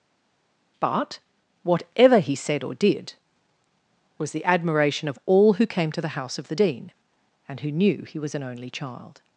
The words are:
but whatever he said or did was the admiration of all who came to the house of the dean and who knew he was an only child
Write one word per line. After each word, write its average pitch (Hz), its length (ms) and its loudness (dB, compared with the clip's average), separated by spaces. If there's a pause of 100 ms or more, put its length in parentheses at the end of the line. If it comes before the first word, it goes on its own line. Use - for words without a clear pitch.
(800)
but 165 400 -4 (440)
whatever 214 560 4
he 143 160 -2
said - 280 -4
or 139 120 -10
did - 380 0 (1040)
was 151 140 -6
the 156 140 -6
admiration 160 640 2
of 135 160 -8
all 196 280 6
who 220 140 2
came 160 260 -2
to - 80 -6
the 156 80 -6
house 135 300 -8
of 139 80 -14
the 156 80 -6
dean 139 380 0 (580)
and 139 120 -12
who 147 100 -6
knew 156 360 2
he - 120 -12
was 147 160 -8
an 143 80 -6
only 123 260 -10
child 127 540 -14 (140)